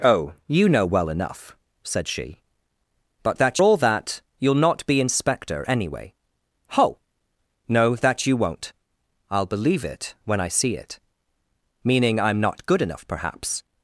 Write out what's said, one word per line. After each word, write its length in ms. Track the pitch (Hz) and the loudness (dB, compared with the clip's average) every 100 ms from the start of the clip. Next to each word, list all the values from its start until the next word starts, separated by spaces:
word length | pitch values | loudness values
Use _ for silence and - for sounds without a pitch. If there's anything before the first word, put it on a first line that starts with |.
"Oh, 300 | 127 101 76 - - | 4 4 0 -12 -2
you 200 | 156 202 | 2 4
know 180 | 135 | 4
well 240 | 92 92 80 | 4 0 0
enough," 460 | 80 90 - - - _ _ | -4 -6 -8 -20 -20 _ _
said 240 | - 98 80 | -8 -6 -6
she. 320 | - 64 - _ _ _ _ _ _ _ _ | -8 -10 -14 _ _ _ _ _ _ _ _
"But 160 | 139 | -4
that 300 | - 131 - | 0 0 4
all 160 | 202 202 | 4 4
that 440 | 123 107 - - _ _ | 2 0 -4 -14 _ _
you'll 160 | 131 139 | 2 4
not 300 | 160 - - | 2 0 0
be 140 | 139 | 0
Inspector, 640 | 127 - - 131 - 76 - | 0 0 -2 -4 -6 -6 -2
anyway." 460 | 123 85 64 55 _ _ _ _ _ _ | -2 -2 -8 -14 _ _ _ _ _ _
"Ho!" 280 | - 262 - _ _ _ _ _ _ - | 2 2 0 _ _ _ _ _ _ 0
"No, 280 | 117 117 120 | 2 2 2
that 300 | 135 123 135 | 0 0 -2
you 100 | 127 | 0
won't. 380 | 95 78 - _ _ _ _ _ _ | 0 -4 -16 _ _ _ _ _ _
I'll 160 | 101 95 | -4 -2
believe 380 | 101 123 180 | -2 0 -2
it 320 | 87 - - - | -6 -10 -16 -12
when 160 | - 101 | -4 -2
I 80 | 87 | -2
see 280 | - 131 78 | -2 -4 -6
it." 240 | - - _ _ _ _ _ _ _ _ | -12 -20 _ _ _ _ _ _ _ _
"Meaning 360 | 120 127 120 110 | 0 2 2 2
I'm 200 | 107 104 | 0 0
not 260 | 107 - | 0 -4
good 160 | - 185 | -2 0
enough, 240 | 98 - - | 0 -6 -10
perhaps?" 580 | - 85 - - - _ _ | -6 -6 -8 -10 -10 _ _